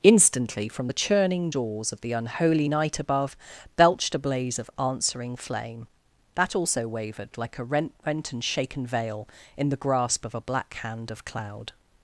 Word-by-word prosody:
Instantly 130 - +8
from 125 +2 -6
the 130 - -3
churning 185 -4 +3
jaws 110 -6 -2
of - - -12
the 120 0 -4
unholy 145 +7 +2
night 150 +1 +1
above 140 -2 -1 0.4
belched 170 +1 +6
a - - 0
blaze 125 -3 -2
of 120 - -8
answering 125 -2 -1
flame, 115 -2 -7 0.5
that 180 +1 +2
also 170 - +1
wavered 110 -2 -8
like 115 0 -7
a 125 - -6
rent 150 +5 -1
rent 155 -2 -3
and 120 -1 -6
shaken 130 +1 -1
veil 115 -3 -4 0.3
in 140 +1 +1
the 140 -2 -2
grasp 125 -4 +1
of 115 - -9
a 115 - -4
black 130 +1 -4
hand 115 0 -8
of 110 - -11
cloud. 105 -2 -9
125 Hz, 175 wpm, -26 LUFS, 115-150 Hz, 0.5 s, Instantly